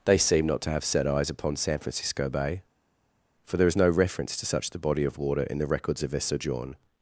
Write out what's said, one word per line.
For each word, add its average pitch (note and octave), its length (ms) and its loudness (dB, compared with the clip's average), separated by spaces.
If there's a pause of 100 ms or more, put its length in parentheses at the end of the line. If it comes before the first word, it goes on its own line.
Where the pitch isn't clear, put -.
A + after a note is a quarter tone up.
They G2+ 120 8
seem D#2+ 300 4
not D#2 140 0
to D#2+ 100 -4
have D#2 120 -2
set C#2+ 220 0
eyes C#2+ 240 2
upon D2 260 -4
San D2+ 240 -2
Francisco - 500 -4
Bay, C#2+ 340 -4 (800)
for - 120 -6
there F2+ 120 6
is E2+ 80 2
no F#2 120 6
reference F2 480 0
to - 100 -10
such - 240 -4
the - 80 -12
body D2 260 0
of C#2 140 -2
water C#2+ 260 0
in C#2+ 140 -4
the D2+ 80 -2
records C#2+ 360 -2
of C#2+ 80 -4
their C#2+ 100 -2
sojourn. C2+ 560 -4 (260)